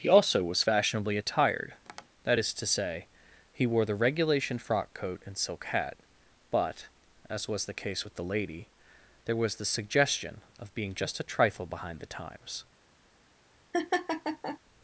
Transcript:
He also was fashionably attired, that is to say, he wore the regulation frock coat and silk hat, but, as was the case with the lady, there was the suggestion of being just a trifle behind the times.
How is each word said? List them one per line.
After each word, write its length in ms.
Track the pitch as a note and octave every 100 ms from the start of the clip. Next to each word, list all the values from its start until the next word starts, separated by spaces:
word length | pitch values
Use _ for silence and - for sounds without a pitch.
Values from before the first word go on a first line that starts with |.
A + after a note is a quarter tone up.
He 80 | A#2+
also 340 | G3 - G2+
was 200 | F2 F2+
fashionably 560 | - G#2+ - A2 G2+ G#2
attired, 560 | - - C3 - - - - - - _
that 140 | - A#2
is 160 | G#2+
to 120 | - G#2+
say, 400 | - F#2 E2+ - - - - _
he 120 | -
wore 200 | B2 A#2
the 100 | G#2+
regulation 640 | G2+ A#2+ D3+ D#3+ C#3+ - A#2+
frock 340 | - G#2+ -
coat 280 | - F#2+ F2+
and 140 | - G2
silk 280 | - E2+ -
hat, 280 | A2 C#2 - _ _ _ _ _
but, 360 | A2 E2+ - - _ _ _ -
as 160 | G#2+ -
was 200 | G#2 -
the 140 | -
case 240 | G#2 F#2+
with 120 | -
the 100 | -
lady, 420 | F2+ G#2+ F#2 D#2+ A2 _ - - - _ -
there 100 | A#2
was 200 | A2+ -
the 100 | G#2
suggestion 760 | - G#2 C#3 C#3 - E2 - - -
of 140 | G#2
being 220 | - G2+
just 260 | F#2+ F#2+ -
a 80 | -
trifle 380 | - A2+ - F2
behind 320 | E2 F2 E2
the 80 | -
times. 580 | - E2+ - - - - _ _ _ _ _ _ _ _ _ _ F4 E4 F4+ F4+ D#4+ D4+ D#4 D4 D4 _ _